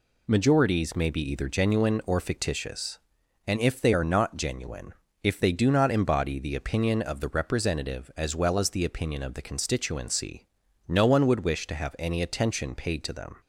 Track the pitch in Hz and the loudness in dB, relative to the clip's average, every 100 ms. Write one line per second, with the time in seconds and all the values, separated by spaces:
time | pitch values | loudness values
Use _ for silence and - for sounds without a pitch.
0 | _ _ - 107 120 156 113 87 80 87 | _ _ 0 4 6 6 4 2 0 0
1 | 80 78 69 71 69 - 98 107 110 110 | 0 0 -4 -4 -4 0 2 4 2 0
2 | - 90 - - - 71 - - - - | 0 -2 -2 -4 -4 -4 -8 -8 -10 -12
3 | _ _ _ _ - 107 123 131 127 92 | _ _ _ _ -4 0 0 2 2 4
4 | 82 95 113 76 76 64 62 52 50 - | 4 2 0 -2 -6 -6 -10 -12 -14 -20
5 | _ _ 104 - 98 87 123 139 135 110 | _ _ -2 2 2 4 4 4 4 2
6 | 87 71 69 67 73 67 - 110 113 113 | 2 2 0 -4 -4 -6 -2 0 0 0
7 | 104 69 73 80 - 120 104 80 67 65 | -2 -6 -4 -4 -2 0 0 -2 -4 -8
8 | - - 78 82 87 95 95 95 85 - | -10 -6 -2 2 2 2 0 0 -2 -2
9 | 80 71 67 67 - 69 - 123 - 78 | -4 -4 -6 -8 -8 -6 -2 -2 -2 -4
10 | 62 - - - _ _ _ _ - 90 | -4 -4 -6 -14 _ _ _ _ -2 2
11 | 113 139 135 117 87 78 - 76 73 - | 6 6 4 2 2 -2 -4 -6 -6 -4
12 | 85 85 85 - 117 - 69 60 - 78 | -4 -2 -2 0 -2 -2 -6 -6 -6 -6
13 | - 69 - - | -6 -10 -12 -16